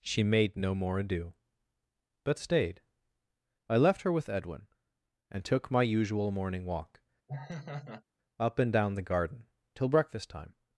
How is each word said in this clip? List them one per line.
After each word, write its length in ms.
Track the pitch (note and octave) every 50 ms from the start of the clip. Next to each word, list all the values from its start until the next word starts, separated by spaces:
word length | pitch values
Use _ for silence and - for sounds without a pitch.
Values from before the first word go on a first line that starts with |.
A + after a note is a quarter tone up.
She 220 | _ - - A2+ G#2+
made 320 | G#2 A2 A2 A2 G2+ -
no 180 | G2 F#2+ F#2+ F#2+
more 240 | F#2+ F#2+ F#2 F#2 G2
ado, 360 | G2 F#2+ F#2+ E2+ E2 E2+ - _ _ _ _ _ _ _ _ _ _ _ _ _ _ _ _ _ _
but 140 | C#3 D3
stayed. 440 | - - - F3 D#3 A2 E2+ F#2 - _ _ _ _ _ _ _ _ _ _ _ _ _ _ _ _ _ -
I 80 | A2+
left 240 | A#2+ C#3 F3+ G3 -
her 100 | - F#3+
with 160 | F3 E3 C#3+
Edwin, 400 | - G2+ G2 E2+ F2 D#2+ - G#2 _ _ _ _ _ _ _ _ _ _ _ _ _
and 160 | - G2 -
took 260 | - - - - -
my 120 | B2+ B2 B2
usual 480 | A2+ G#2+ A2 A2 G2+ A2 G#2 G#2 G#2
morning 340 | G2 G2 F#2+ F#2+ F#2 F#2 F2+
walk, 360 | F2+ F2 E2 D#2+ _ _ _ _ _ _ _ _ _ C#3 C3+ C#3 - F3 D3+ - E3 C#3+ D3 - - A2 - _ _ _ _ _ _ _ -
up 200 | A2+ A#2 - -
and 120 | B2+ A#2
down 240 | G#2+ A2 G#2 G2+ G2
the 60 | G2
garden, 440 | F#2 - F#2 F2 E2+ E2 - A#2+ - _ _ _ _ _ _
till 140 | - C3+ B2+
breakfast 400 | C#3+ D#3 D3+ - - A2 - _
time. 260 | - - - E2 _ _ _ _ _